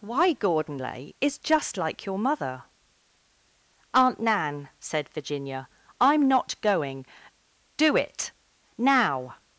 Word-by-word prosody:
''Why, 290 - +2
Gordon 155 -7 -1
Lay 130 +1 -9
is 285 +1 0
just 310 -7 +1
like 165 +1 -4
your 190 0 -4
mother!'' 200 - -2 1.3
"Aunt 255 0 +5
Nan," 150 -11 -1
said 150 -3 -4
Virginia, 140 -3 -7 0.3
"I'm 285 +3 +6
not 260 -1 +2
going 140 -10 0 0.7
do 305 0 +4
it! - - -1 0.5
Now!" 220 - +3
195 Hz, 115 wpm, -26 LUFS, -, 1.3 s, I'm